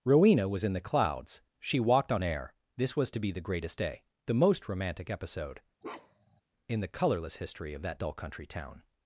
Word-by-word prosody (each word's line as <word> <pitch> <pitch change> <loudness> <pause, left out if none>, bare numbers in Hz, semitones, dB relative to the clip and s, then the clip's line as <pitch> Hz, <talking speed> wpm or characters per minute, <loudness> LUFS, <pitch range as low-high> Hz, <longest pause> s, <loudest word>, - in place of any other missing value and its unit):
Rowena 145 - +8
was 100 +1 -1
in 105 -3 +1
the 90 - -3
clouds, 100 - 0 0.2
she 140 - 0
walked 125 +4 +4
on 100 - +1
air; 75 -7 -4 0.2
this 125 0 +1
was 140 -4 +2
to 115 - -4
be 105 -2 -2
the 90 0 -8
greatest 85 -2 -3
day, - - -4 0.2
the 120 - +1
most 175 - +4
romantic 95 -2 -5
episode, - - -4 1.1
in 110 -3 -2
the 95 - -7
colorless - - 0
history 75 -2 -7
of 70 - -11
that - - -6
dull - - -4
country - - -11
town. - - -11
100 Hz, 190 wpm, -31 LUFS, 90-125 Hz, 1.1 s, Rowena